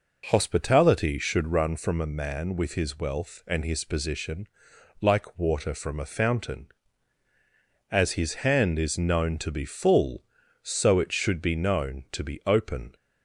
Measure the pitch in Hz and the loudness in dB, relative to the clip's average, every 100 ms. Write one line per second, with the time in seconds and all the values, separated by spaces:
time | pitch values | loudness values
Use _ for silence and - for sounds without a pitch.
0 | _ _ - 107 - 85 - 131 170 98 | _ _ 0 2 2 -2 4 6 6 4
1 | 80 71 - 90 80 82 78 82 - 82 | 0 -2 0 0 2 2 2 -2 -2 -2
2 | 78 73 73 71 85 90 82 - 78 - | -2 -4 -4 -4 -4 -2 -2 -2 -4 -4
3 | 73 71 87 - - 85 78 78 - 80 | -4 -4 -6 -14 -4 -4 -2 -4 -2 -4
4 | 78 73 - 80 104 _ _ - - - | -4 -6 -6 -10 -12 _ _ -20 -20 0
5 | 101 104 - - 82 76 80 73 78 73 | 2 2 0 -2 0 0 -2 -6 -6 -6
6 | 69 - 113 120 - - - _ _ _ | -8 -2 0 0 -4 -10 -12 _ _ _
7 | _ _ _ _ _ _ _ _ _ 104 | _ _ _ _ _ _ _ _ _ 2
8 | 90 - 82 - 131 139 95 80 78 - | 2 0 -4 0 2 4 2 2 0 0
9 | 87 85 82 78 - 73 71 - 185 170 | 2 2 0 -2 -4 -6 -8 -2 4 4
10 | 69 60 _ _ _ _ - - 110 95 | 2 -6 _ _ _ _ -10 0 4 4
11 | - - - 87 85 80 95 90 67 67 | 2 -2 -2 0 0 0 0 0 -2 -8
12 | - - 73 71 - 110 - 65 58 _ | -12 -10 -8 -6 2 2 0 -8 -8 _
13 | _ _ | _ _